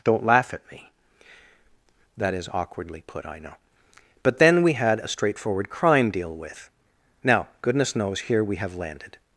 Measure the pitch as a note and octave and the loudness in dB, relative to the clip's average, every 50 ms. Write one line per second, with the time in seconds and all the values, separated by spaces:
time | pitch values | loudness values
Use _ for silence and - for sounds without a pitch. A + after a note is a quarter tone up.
0 | _ A#2 A2 G#2+ - A2+ A#2 B2+ B2+ - - - _ _ - - - _ _ _ | _ 2 2 2 4 4 4 4 4 0 -12 -16 _ _ -20 -20 -20 _ _ _
1 | _ _ _ _ _ - - - - _ _ _ _ _ _ _ _ _ _ _ | _ _ _ _ _ -20 -20 -20 -20 _ _ _ _ _ _ _ _ _ _ _
2 | _ _ _ - G#2 F#2+ F#2 F2+ E2+ - - F#2 F2 - - - F2 E2+ E2 D#2+ | _ _ _ -4 -4 -4 -4 -4 -8 -6 -4 -6 -6 -6 -8 -12 -12 -12 -14 -16
3 | _ - - D#2 - D#2+ D2+ D#2+ D2+ D2 - _ _ _ _ _ _ _ _ - | _ -14 -14 -12 -12 -12 -14 -14 -16 -18 -20 _ _ _ _ _ _ _ _ -20
4 | _ _ _ _ _ C3 B2 - D#3+ D#3+ F3 F3 F3 E3+ D3 A#2+ A#2+ A2+ A2 A2 | _ _ _ _ _ -2 4 6 6 6 8 6 4 2 2 2 2 0 0 0
5 | - - - - - G#2 G#2 - - A2 G2 F#2+ G2 - - - - E3+ D3+ C#3 | -2 -10 -4 -2 -2 -2 -2 -4 -6 -4 -4 -4 -4 -6 -6 0 2 4 4 4
6 | B2 A2 F#2+ F#2+ F2 E2 E2 D#2+ D#2+ D2+ - - - _ _ _ _ _ _ _ | 2 2 0 -4 -6 -6 -10 -12 -12 -14 -16 -18 -20 _ _ _ _ _ _ _
7 | _ _ _ _ - C3 A#2+ G2+ E2+ - _ _ - A#2+ B2 C#3+ C3+ - - A#2+ | _ _ _ _ 2 2 2 2 0 -6 _ _ -2 0 0 0 -2 -2 -2 -2
8 | G#2 G2 G2 - - - A#2+ A2 A2 G2+ G2+ E2+ G#2 F#2 F2 F2+ F2 D#2+ D2+ C#2+ | -2 -2 -4 -6 -4 0 0 0 0 0 -2 -4 -6 -8 -8 -8 -10 -10 -10 -14
9 | - - - _ _ _ _ | -18 -20 -20 _ _ _ _